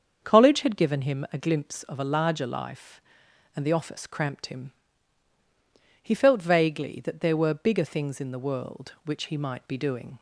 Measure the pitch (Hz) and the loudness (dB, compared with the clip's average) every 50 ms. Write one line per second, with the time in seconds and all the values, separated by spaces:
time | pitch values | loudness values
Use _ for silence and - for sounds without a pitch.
0 | _ _ _ _ _ - - 214 240 285 294 - - 277 208 - 170 139 147 139 | _ _ _ _ _ 8 8 10 10 10 6 4 0 -2 0 0 0 0 0 -2
1 | 131 147 139 135 147 - - 139 - 165 160 151 143 _ - - - - 147 127 | -2 -2 -4 -4 -6 -8 -8 -6 -2 0 0 0 -2 _ -12 -14 -12 -10 -8 -6
2 | 139 139 147 156 160 165 160 151 135 120 131 131 131 123 131 - - - - - | -4 -2 0 2 2 0 0 -2 -4 -6 -6 -6 -8 -8 -12 -16 -18 -20 -20 -20
3 | _ _ _ _ _ _ _ _ _ _ _ 151 139 147 165 160 - - - - | _ _ _ _ _ _ _ _ _ _ _ -4 0 0 0 0 -2 -6 -14 -14
4 | - - - - 156 143 139 _ - - 135 131 127 135 _ _ _ _ _ _ | -14 -14 -6 -4 -4 -4 -4 _ -12 -12 -12 -12 -12 -14 _ _ _ _ _ _
5 | _ _ _ _ _ _ _ _ _ _ _ _ _ _ _ _ _ _ _ _ | _ _ _ _ _ _ _ _ _ _ _ _ _ _ _ _ _ _ _ _
6 | _ - 220 - - 269 262 214 165 170 180 165 160 160 151 156 143 - - - | _ -2 0 6 6 6 6 4 2 2 4 4 4 2 0 -4 -8 -8 -8 -8
7 | - 165 160 160 - 165 160 156 160 156 156 151 _ 226 220 190 156 - - 156 | -8 -8 -6 -2 0 0 2 2 2 0 0 0 _ 0 0 0 -2 -2 -4 -4
8 | 147 143 131 - 143 131 127 127 127 143 135 127 123 - - - 131 - - _ | -4 -4 -6 -8 -8 -8 -8 -6 -4 -4 -4 -4 -6 -10 -12 -14 -16 -18 -18 _
9 | _ 151 151 - - - 160 147 147 135 123 127 _ - 135 127 147 143 127 117 | _ -8 -6 -6 -6 -6 -4 -4 -4 -4 -6 -8 _ -8 -6 -4 -2 -2 -2 -4
10 | - - 127 117 | -8 -14 -16 -16